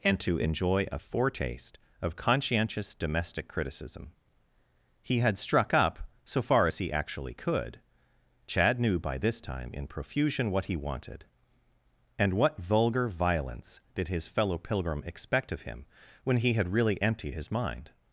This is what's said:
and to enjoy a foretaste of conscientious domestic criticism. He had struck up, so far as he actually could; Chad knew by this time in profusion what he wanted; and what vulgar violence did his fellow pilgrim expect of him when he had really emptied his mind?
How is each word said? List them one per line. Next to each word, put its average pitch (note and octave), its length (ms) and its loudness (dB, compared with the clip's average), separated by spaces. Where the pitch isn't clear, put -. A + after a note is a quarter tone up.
and G2 160 2
to F2 180 0
enjoy F2+ 540 2
a - 80 -4
foretaste C#2+ 800 -4
of E2+ 140 -2
conscientious A2+ 800 0
domestic D#2+ 520 -2
criticism. - 640 -8
He B2 180 0
had A#2 180 4
struck - 360 2
up, G#2 260 4
so - 160 0
far A2+ 260 6
as E2 140 2
he F2+ 140 -2
actually C#2+ 400 -4
could; B1+ 480 -4
Chad G2+ 320 2
knew A2+ 200 4
by C2+ 180 -2
this G#2+ 240 0
time B1+ 320 -8
in C#2+ 140 -6
profusion B2+ 640 -2
what F#2 160 0
he F2+ 100 -2
wanted; C#2 480 -6
and G2 160 4
what A#2+ 260 2
vulgar A2+ 480 2
violence D#2+ 720 -2
did F2+ 140 -2
his F2 180 0
fellow G2 320 0
pilgrim E2+ 480 -2
expect - 440 -4
of - 120 -6
him A#1+ 240 -12
when B2+ 140 4
he A#2 140 4
had G2 200 2
really A2 280 2
emptied G#2+ 340 0
his D2+ 200 -6
mind? D#2+ 400 -6